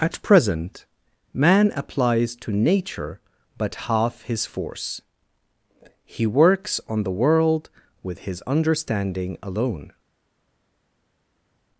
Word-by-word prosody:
At 165 - -1
present, 105 - +3 0.4
man 190 +9 +5
applies 120 -4 0
to 120 - -8
nature 105 - -1 0.4
but - - -5
half 115 0 0
his 115 -3 -3
force. - - -7 1.0
He 115 - -4
works 165 - +3
on 110 -1 -1
the 95 - -3
world 160 - +2 0.3
with 90 -2 -9
his 90 -3 -7
understanding 110 - -1
alone. 100 - -4
120 Hz, 95 wpm, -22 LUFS, 100-160 Hz, 1.0 s, man